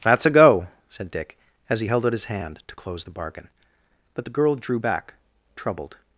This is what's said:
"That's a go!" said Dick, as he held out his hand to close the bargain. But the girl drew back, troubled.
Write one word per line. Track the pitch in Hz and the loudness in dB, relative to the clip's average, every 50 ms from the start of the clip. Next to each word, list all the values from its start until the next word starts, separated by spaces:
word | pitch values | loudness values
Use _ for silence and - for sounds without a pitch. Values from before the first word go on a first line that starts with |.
| - | 6
"That's | 113 120 - - | 4 4 6 4
a | 160 | 4
go!" | 139 143 160 147 113 90 87 90 _ _ _ _ | 6 8 8 8 6 4 -2 -8 _ _ _ _
said | - - 101 87 | -14 -14 -14 -10
Dick, | - 82 76 - - _ _ _ _ _ _ _ | -8 -10 -10 -10 -16 _ _ _ _ _ _ _
as | 117 110 | -4 -2
he | 110 | -2
held | 101 117 120 117 | -2 -2 0 0
out | 120 | -2
his | 117 110 - | -2 -2 -6
hand | - 110 98 85 80 78 - _ - | -8 -8 -8 -8 -10 -12 -16 _ -20
to | - | -20
close | - - 98 90 85 - | -14 -12 -12 -10 -10 -12
the | - 82 85 | -14 -12 -10
bargain. | 82 80 - - - - _ _ _ _ _ _ _ _ _ _ _ _ _ | -10 -10 -10 -14 -20 -20 _ _ _ _ _ _ _ _ _ _ _ _ _
But | - 120 | -12 -10
the | - 120 | -6 -2
girl | 143 151 151 147 | 0 0 0 0
drew | 127 - - 123 | -2 -4 -4 -4
back, | 117 110 117 95 80 - - _ _ _ _ _ _ _ _ _ | -2 0 -2 -2 -4 -6 -12 _ _ _ _ _ _ _ _ _
troubled. | - - 120 92 - 73 69 - _ _ _ _ | -8 -6 -6 -6 -6 -10 -14 -16 _ _ _ _